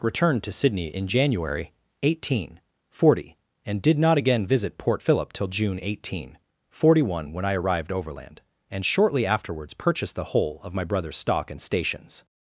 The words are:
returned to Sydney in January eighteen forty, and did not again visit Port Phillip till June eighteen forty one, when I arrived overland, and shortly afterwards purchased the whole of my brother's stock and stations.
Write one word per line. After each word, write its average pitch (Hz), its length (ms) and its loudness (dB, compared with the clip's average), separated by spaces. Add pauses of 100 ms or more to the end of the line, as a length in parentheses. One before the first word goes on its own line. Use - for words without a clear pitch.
returned 123 400 0
to - 80 -8
Sydney 101 360 0
in 92 200 -4
January 92 640 0 (300)
eighteen 143 560 -2 (300)
forty, 123 480 4 (260)
and 104 180 -4
did 147 180 4
not 160 180 4
again 117 300 2
visit 104 320 0
Port - 240 0
Phillip 107 320 0
till 98 160 -4
June 95 340 -2
eighteen 87 560 -8 (300)
forty 160 360 6
one, 80 280 -4
when 90 120 -4
I 98 100 0
arrived 87 360 -2
overland, 76 500 -8 (280)
and 101 160 -6
shortly 165 400 2
afterwards 92 480 -4
purchased - 420 -2
the - 200 -6
whole 78 260 0
of 90 140 -10
my 92 80 0
brother's 87 340 -4
stock 80 320 -2
and 76 100 -12
stations. - 680 -4 (200)